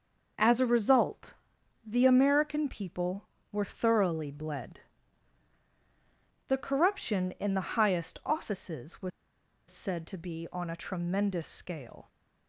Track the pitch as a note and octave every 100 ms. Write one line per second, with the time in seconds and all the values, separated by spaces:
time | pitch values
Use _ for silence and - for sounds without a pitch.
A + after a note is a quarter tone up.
0 | _ _ _ - A3 A#3+ B3 A#3+ G#3 C4
1 | D#3 - - - _ _ _ _ A3 A#3
2 | B3+ B3+ C4+ C#4+ D4+ D4 D4 - F#3+ -
3 | F3+ G3 _ _ _ G3+ G3+ - A3+ A3+
4 | F#3 D#3+ D3 C#3+ D#3 C#3+ B2 - _ _
5 | _ _ _ _ _ _ _ _ _ _
6 | _ _ _ _ _ C4+ - C#4 F4+ G#4
7 | - G3 F3+ - G3 F#3+ - - G#3+ F3
8 | E3 - - D#4 - F#3+ - D3 C#3 -
9 | F#3 _ _ _ _ _ - - - F3
10 | D#3+ F3+ F3 E3 E3 F3+ E3+ E3 - F3
11 | F3 F#3+ G#3 F3 - - - D#3+ B2+ -
12 | - _ _ _